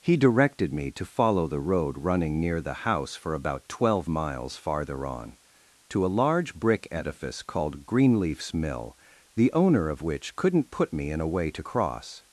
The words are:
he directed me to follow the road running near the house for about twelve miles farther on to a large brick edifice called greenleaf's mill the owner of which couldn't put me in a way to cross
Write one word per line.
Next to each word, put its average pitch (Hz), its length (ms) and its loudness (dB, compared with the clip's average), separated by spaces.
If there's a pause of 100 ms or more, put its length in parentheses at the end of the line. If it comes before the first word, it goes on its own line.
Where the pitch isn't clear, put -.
he 175 140 4
directed 123 560 4
me 71 180 -4
to - 140 -8
follow 101 420 2
the 76 120 -2
road 76 380 0
running 80 420 0
near 82 220 0
the 73 120 -6
house 78 420 -4
for - 180 -6
about 69 360 -6
twelve 101 400 0
miles 73 500 -4
farther 73 480 -4
on 60 320 -10 (520)
to 95 160 0
a - 20 2
large 147 480 0
brick 110 360 2
edifice 71 520 -8
called 71 440 -4
greenleaf's 110 680 2
mill 65 440 -4 (380)
the 117 180 4
owner 156 360 4
of 73 140 -4
which 76 340 -4
couldn't 175 340 2
put - 220 -2
me 73 180 -4
in 78 100 -2
a 80 60 0
way 82 240 0
to - 120 -10
cross 76 600 -4 (100)